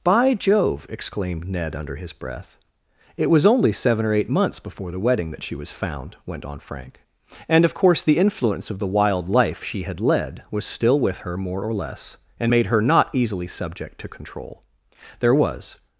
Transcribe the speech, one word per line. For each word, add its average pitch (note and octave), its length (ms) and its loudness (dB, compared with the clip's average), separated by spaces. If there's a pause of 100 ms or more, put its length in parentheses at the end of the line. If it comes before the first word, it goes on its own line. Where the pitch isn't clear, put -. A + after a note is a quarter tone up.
"By A#3+ 300 4
Jove!" F3+ 560 2
exclaimed F2+ 580 -4
Ned E2+ 280 -4
under D2 200 -6
his E2 160 -10
breath. - 460 -10 (600)
"It D#3+ 120 0
was D#3+ 160 6
only G#3 260 6
seven A2 320 0
or G#2+ 120 0
eight G#2+ 160 0
months E3 280 0
before F#2+ 300 -10
the F2 100 -6
wedding G2+ 300 0
that D2+ 140 -10
she - 100 -8
was D2 180 -8
found," D2 540 -8
went D#2 180 -8
on C#2+ 140 -10
Frank, C2+ 440 -14 (460)
"and D#3+ 160 6
of E3 120 2
course F3+ 260 4
the D3+ 160 4
influence A#2+ 540 0
of G2 80 -6
the G2+ 100 -2
wild G2 400 2
life G2+ 340 2
she F#2+ 200 -6
had F2 180 -6
led G#2+ 480 -2
was G#2 160 -4
still B2+ 340 2
with G2+ 200 0
her F2 180 -8
more F#2+ 260 -4
or A2 120 -4
less, - 420 -8 (240)
and A#2+ 140 2
made A#2+ 160 4
her G#2+ 160 2
not C#3+ 320 4
easily G#2+ 340 0
subject E2 500 -8
to - 100 -12
control. - 560 -12 (560)
There A#2+ 140 4
was F#2 440 0 (220)